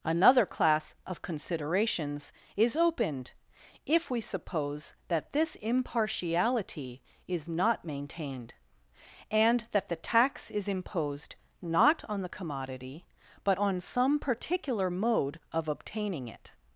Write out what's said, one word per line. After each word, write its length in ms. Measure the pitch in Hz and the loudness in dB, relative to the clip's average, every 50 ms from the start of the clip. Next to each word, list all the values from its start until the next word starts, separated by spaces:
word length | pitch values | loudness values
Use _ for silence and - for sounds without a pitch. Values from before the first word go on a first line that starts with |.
| _ | _
Another 420 | 160 165 170 180 226 269 262 196 | 0 2 8 8 8 8 8 4
class 500 | - - - 185 160 151 156 - - - _ _ | 2 0 2 4 4 4 4 0 -8 -20 _ _
of 160 | - 175 - | -8 -8 -6
considerations 1120 | - - 170 151 - - 175 151 147 147 170 196 220 220 - - 151 147 147 147 - - _ - - - - | -4 -6 -6 -6 -2 -4 -4 -2 -2 0 0 0 0 0 -2 -2 -4 -4 -4 -6 -8 -12 _ -20 -20 -10 0
is 180 | - 220 240 226 | 2 2 2 4
opened, 580 | 311 339 339 330 - 220 165 143 131 123 - - - _ _ _ - - - - - _ | 2 2 2 2 0 -2 -2 -2 -4 -8 -10 -16 -20 _ _ _ -20 -20 -20 -20 -18 _
if 240 | - 311 330 - - | 0 0 0 2 0
we 120 | 254 233 | -4 -2
suppose 760 | 208 - - 175 - - - 165 143 143 143 151 - - - _ _ | -2 -4 -6 -6 -6 -2 -2 0 0 0 -4 -6 -8 -12 -18 _ _
that 240 | _ 175 156 - _ | _ 0 0 0 _
this 240 | - 285 320 - - | 0 0 0 0 -2
impartiality 1500 | - - 220 240 254 247 - - 240 214 208 - - 185 165 165 170 196 240 262 240 - - - 160 135 127 123 - _ _ - _ _ | -6 -2 0 0 0 0 0 0 0 0 0 -2 -4 -2 0 2 2 2 2 2 0 -2 -4 -6 -6 -6 -6 -8 -12 _ _ -20 _ _
is 200 | - 180 165 147 | -4 -4 -4 -2
not 380 | 170 165 165 185 226 220 - - | -2 0 2 2 2 2 0 -4
maintained, 720 | 165 143 139 143 143 - - 156 139 135 127 117 113 - _ _ _ _ _ _ _ _ - - - - - - _ | -6 -4 -4 -6 -8 -6 -6 -6 -6 -6 -6 -8 -12 -16 _ _ _ _ _ _ _ _ -20 -20 -20 -20 -20 -10 _
and 360 | 220 214 220 226 240 240 - - | 0 2 4 4 2 0 -2 0
that 180 | - 202 - - | -2 -2 0 0
the 60 | 170 | -6
tax 540 | - - - - 226 247 269 - - - - | -6 -4 2 4 4 4 4 0 -8 -14 -6
is 180 | 208 208 185 | -6 -4 -2
imposed, 680 | 202 196 185 180 - - 180 151 147 143 147 - - - _ _ _ _ _ | -2 -4 -4 -4 -4 -2 -2 -2 -2 -4 -6 -8 -14 -16 _ _ _ _ _
not 420 | - 170 165 165 208 277 330 - - - | -6 0 4 6 6 4 4 2 -4 -6
on 120 | 208 196 | -4 -4
the 80 | 190 | -4
commodity, 760 | 175 - - 196 156 147 135 131 131 131 127 131 131 135 170 - _ _ _ - - - - _ | -6 -6 -6 -6 -4 -4 -4 -4 -6 -6 -8 -8 -10 -10 -12 -16 _ _ _ -20 -20 -20 -4 _
but 160 | 202 190 | 0 2
on 240 | - 202 202 190 180 | 4 2 0 0 -2
some 380 | - - - 247 247 269 294 294 | -4 -4 0 2 2 4 2 2
particular 720 | - 285 226 - - - 349 370 - - 240 202 190 180 | 2 0 -2 -2 -2 -4 -4 -4 -2 -2 -2 0 0 0
mode 480 | 180 185 208 240 233 180 139 139 151 - _ _ | 0 0 0 2 2 2 0 0 -4 -10 _ _
of 140 | - 165 156 | -4 -4 -2
obtaining 600 | 156 147 - - - - 220 208 208 185 139 127 120 | -2 -4 -4 -6 -8 -6 -4 -4 -2 -2 -4 -6 -8
it. 240 | - - _ - - _ _ - _ | -10 -14 _ -20 -20 _ _ -20 _